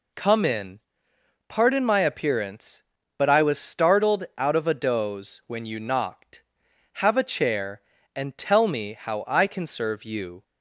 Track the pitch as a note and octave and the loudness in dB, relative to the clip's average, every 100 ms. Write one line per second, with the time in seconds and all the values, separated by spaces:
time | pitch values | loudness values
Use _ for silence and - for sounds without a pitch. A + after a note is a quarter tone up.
0 | _ - G3 A3 F3 A2 F#2+ G2 _ _ | _ -2 2 4 2 -2 -6 -16 _ _
1 | _ _ _ _ _ - A#3+ C4+ B3+ G3+ | _ _ _ _ _ 2 2 4 2 2
2 | E3 - D3+ A#2+ G2+ G#2 - - _ _ | 0 0 -2 0 -4 -8 -14 -14 _ _
3 | _ _ C#3+ D3+ D3 C#3+ - - E3 G3+ | _ _ 4 4 4 0 -4 2 4 4
4 | G#3+ G3+ F#3 - C#3 D#3 D#3 C#3 C3 A#2 | 4 0 -4 -4 0 0 0 -2 0 0
5 | G#2+ G2+ G2 - _ A#2 A2+ A2 A2 C3 | -2 -6 -12 -16 _ -10 -8 -8 -2 -2
6 | G2+ - _ - _ _ _ _ _ - | -2 -8 _ -20 _ _ _ _ _ 0
7 | G3+ A3 B3+ - C3 G#2+ G2 G#2 _ _ | 2 2 -2 0 0 0 -4 -10 _ _
8 | _ - C#3 - - G#3 A3+ B2+ G#2 G#2+ | _ -8 -8 -8 2 4 4 0 -6 -8
9 | - G#2+ G#2 D3 G3 - E3 - A2 G#2+ | -6 -6 0 0 0 -2 -6 -4 -4 -4
10 | A2 G#2+ F2+ F2+ _ _ | -6 -6 -6 -12 _ _